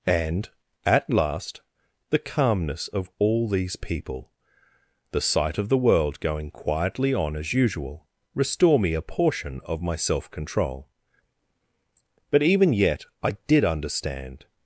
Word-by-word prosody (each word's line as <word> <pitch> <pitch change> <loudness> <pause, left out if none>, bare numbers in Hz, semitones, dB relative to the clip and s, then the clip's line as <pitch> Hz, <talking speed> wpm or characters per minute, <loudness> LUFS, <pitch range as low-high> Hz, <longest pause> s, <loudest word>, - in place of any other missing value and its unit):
And, 85 +4 0 0.4
at - - +4
last, - - -1 0.5
the - - +3
calmness 95 - -1
of 95 -2 -5
all 115 +2 +2
these 95 -3 -1
people, 65 0 -7 0.8
the - - -1
sight 80 +2 +1
of 105 0 -2
the 135 - +4
world 115 - +3
going 75 -2 -4
quietly 95 - -1
on 75 - -1
as 75 +6 -4
usual, 80 - -1 0.3
restore 140 +2 +4
me 90 -5 +1
a 80 - -1
portion 65 -3 -2
of 80 0 -5
my 85 -1 -2
self 80 - -1
control. 70 -2 -4 1.4
But 145 - +5
even 185 +1 +5
yet 100 -3 +2 0.2
I 100 - -1
did 150 0 +6
understand. 70 -4 -4
85 Hz, 135 wpm, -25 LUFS, 75-115 Hz, 1.4 s, did